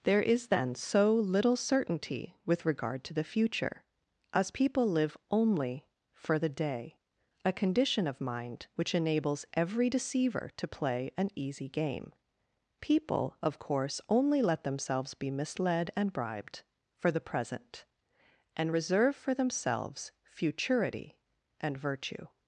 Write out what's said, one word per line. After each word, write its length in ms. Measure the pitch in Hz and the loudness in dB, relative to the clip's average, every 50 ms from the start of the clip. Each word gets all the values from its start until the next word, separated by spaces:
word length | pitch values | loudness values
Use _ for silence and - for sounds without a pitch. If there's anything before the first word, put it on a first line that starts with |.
| - | 2
There 180 | 190 196 208 | 4 2 4
is 260 | - - 233 240 - | 4 4 2 2 2
then 260 | - 196 - 127 127 123 | 0 0 0 2 -2 -4
so 380 | - - - - 202 202 214 220 | -6 -6 2 4 4 6 6 4
little 420 | 233 214 190 180 196 214 240 247 | 4 2 2 2 4 4 4 2
certainty 800 | 247 - - 269 269 - - 170 151 - - 143 117 - - _ _ _ | 2 0 0 0 0 2 0 -2 -4 -2 -6 -6 -6 -6 -10 _ _ _
with 200 | - 170 170 - | 0 0 2 2
regard 380 | 160 147 - 123 117 127 131 - | -2 0 0 -2 -4 -4 -6 -8
to 100 | - 156 | -4 -4
the 100 | 156 156 | -4 -4
future; 600 | - - 214 220 220 - - - - - - _ _ _ _ _ _ _ _ _ _ - | 0 2 2 2 2 2 -2 -2 -4 -4 -8 _ _ _ _ _ _ _ _ _ _ 0
as 160 | 185 190 | 0 0
people 400 | - - - 262 277 - 269 240 | 0 0 0 0 2 2 2 2
live 300 | 214 170 156 151 156 - - _ _ | 2 4 2 2 2 -2 -10 _ _
only 580 | 202 220 226 226 208 156 135 123 123 151 _ _ _ _ _ _ _ | 2 2 4 4 4 2 0 -2 -4 -8 _ _ _ _ _ _ _
for 260 | - - - 160 151 | -10 0 0 2 2
the 80 | 160 156 | 2 0
day: 480 | 135 - 156 147 135 117 120 156 _ _ _ _ _ _ _ _ _ _ - | 0 0 -2 0 0 -4 -6 -10 _ _ _ _ _ _ _ _ _ _ -2
a 80 | 190 | -2
condition 560 | 185 - 208 185 180 233 269 - - 220 180 | 0 2 0 2 4 4 2 2 2 0 0
of 140 | 147 131 - | -2 -2 -2
mind 460 | 135 127 120 120 120 120 120 - - _ _ | -4 -4 -4 -4 -6 -8 -10 -12 -14 _ _
which 200 | - 165 - - | -4 -2 0 2
enables 500 | 175 160 160 156 156 143 147 147 143 - _ - | 2 2 2 2 2 2 0 -2 -2 -6 _ 0
every 360 | 165 170 175 208 233 247 | 0 0 0 0 0 2
deceiver 640 | 247 247 254 - - - 254 254 254 - - - - _ | 2 2 0 -2 0 0 0 0 2 0 -2 -6 -6 _
to 100 | - - | -8 -8
play 440 | 160 - - 151 135 123 123 131 135 _ | -8 -6 -4 -2 -2 0 -2 -4 -4 _
an 140 | - 190 190 _ | -2 -4 -2 _
easy 340 | - 139 139 139 - 139 135 | -6 -6 -6 -6 -8 -10 -6
game, 440 | - 151 160 147 117 82 - - - _ _ _ _ _ _ _ _ _ _ _ _ _ | -2 -2 -2 -2 -2 -4 -8 -12 -18 _ _ _ _ _ _ _ _ _ _ _ _ _
people 560 | - - 302 311 302 - - 139 127 139 - _ | 0 2 2 2 2 0 0 0 0 -2 -4 _
of 180 | - 156 147 - | -2 -2 -2 -4
course 420 | - - 147 135 131 139 - - - - | -4 -2 0 0 0 -2 -4 -10 -2 2
only 340 | 208 240 277 294 294 285 | 2 2 4 4 4 4
let 220 | 240 180 160 - - | 4 2 2 0 -2
themselves 500 | 139 135 139 - - 135 131 131 - - | -4 -4 -4 -2 -2 -2 -2 -2 -4 -8
be 160 | _ 139 135 | _ -6 -4
misled 600 | 139 135 147 - - - 185 180 170 165 170 165 - | -2 -4 -4 -4 -4 -2 0 0 0 0 -2 -2 -2
and 160 | 196 208 196 | -2 -2 0
bribed" 500 | - - 120 110 110 104 101 - - - _ _ _ _ _ _ _ | -2 -2 -4 -4 -4 -8 -8 -12 -16 -18 _ _ _ _ _ _ _
for 160 | _ - 180 | _ 0 0
the 100 | 147 160 | 0 0
present," 640 | - - - 135 120 - 123 - - _ - - - _ _ _ _ _ _ _ _ _ _ _ _ _ _ | -4 -2 -4 -4 -2 -2 -6 -8 -8 _ -20 -20 -20 _ _ _ _ _ _ _ _ _ _ _ _ _ _
and 200 | - 160 160 | -2 -2 2
reserve 420 | 165 165 160 - 185 202 233 269 277 | 0 0 0 2 2 4 4 4 2
for 200 | - - - 262 | 0 -4 -4 0
themselves 800 | 262 262 254 - - - 127 117 110 107 107 139 - - - _ _ _ | 0 0 0 -2 -2 -2 -2 -2 -2 -4 -6 -8 -12 -14 -14 _ _ _
futurity 960 | _ - - 175 151 - - - - 262 247 196 127 - - - - - _ _ _ _ _ _ _ _ _ | _ -6 -2 -2 -2 0 -2 -2 0 2 2 2 0 -4 -6 -10 -12 -18 _ _ _ _ _ _ _ _ _
and 180 | - 151 139 135 | -4 -4 -4 -2
virtue. 480 | 143 143 139 131 - - - - - - _ _ _ | -4 -4 -4 -4 -6 -10 -8 -10 -12 -16 _ _ _